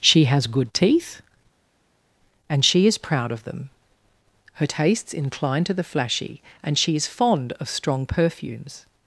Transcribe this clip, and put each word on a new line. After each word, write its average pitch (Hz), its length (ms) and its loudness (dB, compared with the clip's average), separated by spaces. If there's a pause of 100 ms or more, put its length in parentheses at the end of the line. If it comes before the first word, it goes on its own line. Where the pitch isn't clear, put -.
She 160 240 6
has 131 220 0
good 123 260 -2
teeth, - 480 0 (1300)
and 143 160 0
she 185 220 6
is 214 100 4
proud 120 360 -2
of 117 120 -8
them. 131 260 -12 (840)
Her 151 120 -2
tastes 160 500 0
incline 143 500 -2
to 190 100 -2
the 185 80 -2
flashy, - 600 -4 (200)
and 147 160 -2
she - 160 0
is 151 120 -2
fond 180 480 0
of - 160 -10
strong 135 340 -2
perfumes. 135 840 -4 (220)